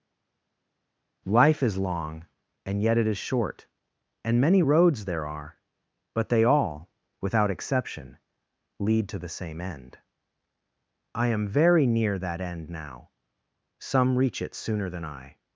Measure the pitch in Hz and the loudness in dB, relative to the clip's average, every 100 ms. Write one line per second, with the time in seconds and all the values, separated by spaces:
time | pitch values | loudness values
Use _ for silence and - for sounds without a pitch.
0 | _ _ _ _ _ _ _ _ _ _ | _ _ _ _ _ _ _ _ _ _
1 | _ _ 95 110 147 156 120 95 95 85 | _ _ 2 6 6 4 0 0 -2 -4
2 | 78 80 82 _ _ _ - 101 110 117 | -6 -8 -14 _ _ _ -6 0 2 2
3 | 110 101 - 127 95 - _ _ _ _ | 2 -2 -4 -2 -2 -6 _ _ _ _
4 | _ _ 113 120 143 190 139 156 175 120 | _ _ -2 2 4 4 4 4 4 2
5 | 95 82 76 76 73 _ _ _ _ _ | -4 -4 -4 -8 -12 _ _ _ _ _
6 | _ - 110 117 113 147 98 76 80 _ | _ -4 0 2 4 4 0 -6 -14 _
7 | _ _ 95 113 104 92 - 131 - - | _ _ 0 2 2 -2 -2 -2 -2 -12
8 | 65 - _ _ _ _ _ _ 104 113 | -14 -20 _ _ _ _ _ _ 0 0
9 | 101 98 85 - 85 80 92 73 64 - | 0 -6 -8 -10 -10 -6 -8 -8 -14 -20
10 | _ _ _ _ _ _ _ _ _ _ | _ _ _ _ _ _ _ _ _ _
11 | _ 113 120 107 104 117 170 175 131 113 | _ -2 0 0 0 2 4 4 4 2
12 | 107 98 90 85 90 85 78 82 73 62 | 2 0 -4 -4 -6 -6 -8 -10 -10 -14
13 | 76 _ _ _ _ _ _ _ - 135 | -18 _ _ _ _ _ _ _ -2 2
14 | 127 127 131 - 82 - - 107 95 85 | 2 2 0 -2 -8 -6 -4 -2 -2 -4
15 | 80 71 67 _ _ | -8 -10 -16 _ _